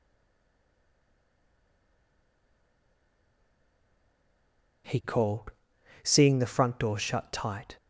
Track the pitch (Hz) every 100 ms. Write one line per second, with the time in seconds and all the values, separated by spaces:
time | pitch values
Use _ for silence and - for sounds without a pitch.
0 | _ _ _ _ _ _ _ _ _ _
1 | _ _ _ _ _ _ _ _ _ _
2 | _ _ _ _ _ _ _ _ _ _
3 | _ _ _ _ _ _ _ _ _ _
4 | _ _ _ _ _ _ _ _ - 123
5 | - 123 107 107 - - _ _ - -
6 | - - 143 135 120 - 123 123 113 104
7 | - 120 - - 113 101 - -